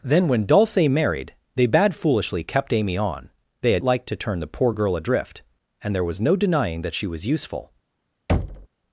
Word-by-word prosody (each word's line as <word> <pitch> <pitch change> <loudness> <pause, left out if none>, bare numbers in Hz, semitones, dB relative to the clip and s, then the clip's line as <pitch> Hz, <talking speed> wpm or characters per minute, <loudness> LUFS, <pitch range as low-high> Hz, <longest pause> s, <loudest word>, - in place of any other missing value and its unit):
Then 160 +7 +3
when 115 -7 +1
Dulce 200 - +6
married, 135 - -1 0.2
they 125 -1 +4
bad 195 - +4
foolishly 135 - -1
kept 135 +8 -2
Amy 100 -5 0
on, 105 0 -4 0.3
they - - +3
had - - 0
liked 125 -1 0
to - - -4
turn 100 -6 -4
the 80 - -7
poor 125 - 0
girl 105 -4 -1
adrift, 80 -2 -3 0.4
and 105 - -4
there 90 -2 -1
was 85 +3 -5
no 170 - +3
denying 150 - 0
that - - -5
she 105 - -2
was 85 +3 -7
useful. 150 +3 -4
115 Hz, 190 wpm, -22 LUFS, 95-150 Hz, 0.4 s, Dulce